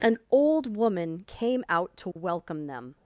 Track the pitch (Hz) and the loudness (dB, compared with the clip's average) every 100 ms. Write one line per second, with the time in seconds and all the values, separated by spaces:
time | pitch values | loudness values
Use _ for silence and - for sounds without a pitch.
0 | 226 226 _ 262 294 311 262 208 226 185 | 4 2 _ 4 6 4 0 0 0 0
1 | 165 165 - - 233 254 - 170 185 - | -4 -6 -12 -4 -2 -2 0 -2 -2 -8
2 | 185 170 175 170 - 156 147 127 123 147 | -12 -6 -4 -6 -6 -10 -8 -10 -14 -18